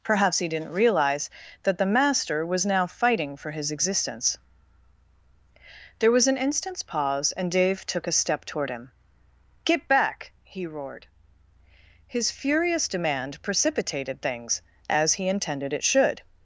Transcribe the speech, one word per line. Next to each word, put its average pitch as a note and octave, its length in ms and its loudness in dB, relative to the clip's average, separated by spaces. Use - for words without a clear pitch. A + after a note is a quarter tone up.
Perhaps G3+ 360 2
he F3+ 80 -2
didn't D#3+ 240 -4
realize D#3+ 580 2
that F#3+ 160 0
the G3 80 2
master G#3+ 580 2
was F3 220 0
now F#3+ 220 2
fighting E3+ 500 0
for D#3 140 -8
his D3+ 180 -4
existence. D3 640 -2
There A3 100 6
was A#3+ 180 6
an C4 120 2
instant's D4 420 -2
pause, C#3+ 520 -2
and F3+ 180 -2
Dave F#3 340 2
took - 220 -4
a F3 40 -2
step - 320 0
toward C#3+ 280 -4
him. B2 200 -10
"Get E4 240 0
back!" B3 440 0
he - 240 -10
roared. C#3+ 400 -10
His A#3+ 240 -2
furious E4 560 0
demand C#3+ 560 -2
precipitated D#3 800 -2
things, A#2+ 400 -4
as D#3 240 4
he F#3 160 -2
intended D3 420 -2
it D3 120 -2
should. B3+ 400 2